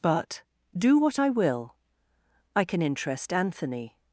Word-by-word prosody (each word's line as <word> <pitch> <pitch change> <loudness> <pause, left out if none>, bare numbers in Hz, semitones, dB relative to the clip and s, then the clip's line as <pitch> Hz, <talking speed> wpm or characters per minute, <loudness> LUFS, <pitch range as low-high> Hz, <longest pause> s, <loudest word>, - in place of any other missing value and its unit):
But, - - -1 0.3
do 255 +10 +6
what 295 -2 +2
I 275 0 +4
will, 140 - 0 0.8
I 200 -1 +4
can 180 0 -3
interest 140 0 -3
Anthony. 150 -11 -4
175 Hz, 130 wpm, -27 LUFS, -, 0.8 s, do